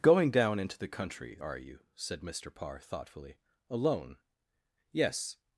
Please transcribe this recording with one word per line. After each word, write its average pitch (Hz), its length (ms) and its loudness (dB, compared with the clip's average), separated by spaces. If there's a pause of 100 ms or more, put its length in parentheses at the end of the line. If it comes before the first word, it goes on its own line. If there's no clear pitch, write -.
"Going 165 300 8
down 113 260 4
into 95 220 -6
the 98 80 -6
country - 540 -10
are 71 160 -6
you?" 65 240 -14 (120)
said 78 300 -8
Mister - 280 -10
Parr 71 280 -10
thoughtfully. - 600 -12 (300)
"Alone?" 117 500 -2 (760)
"Yes - 460 -2 (180)